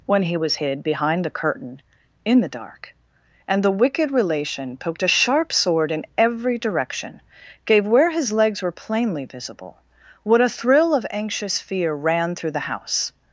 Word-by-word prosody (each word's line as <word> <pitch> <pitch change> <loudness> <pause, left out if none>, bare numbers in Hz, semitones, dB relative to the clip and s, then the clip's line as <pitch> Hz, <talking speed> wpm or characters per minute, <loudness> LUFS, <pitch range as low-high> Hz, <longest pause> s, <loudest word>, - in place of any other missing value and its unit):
When 200 -1 +3
he 170 -1 -2
was 160 -3 0
hid 140 -1 -3
behind 155 +3 0
the 160 - -4
curtain 135 -4 -5 0.4
in 245 +4 +5
the - - +2
dark, - - -14 0.5
and 195 +1 +1
the 200 - +5
wicked 275 +7 +1
relation 150 - -2
poked 165 +5 -7
a 185 - +1
sharp 290 - +4
sword 165 -3 +2
in 155 -1 -4
every 235 +2 +1
direction, 230 -2 -4 0.4
gave 210 -2 +5
where 260 +11 +5
his 320 -9 -2
legs 220 -2 +1
were 180 - -1
plainly 220 - -3
visible, 125 -1 -13 0.4
what 230 +3 +4
a 245 - +5
thrill 290 +8 +3
of 260 - 0
anxious 210 -2 -3
fear 180 -5 -3
ran 170 +3 -1
through 160 -2 -5
the 150 - -3
house! - - -3
195 Hz, 170 wpm, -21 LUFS, 160-235 Hz, 0.5 s, in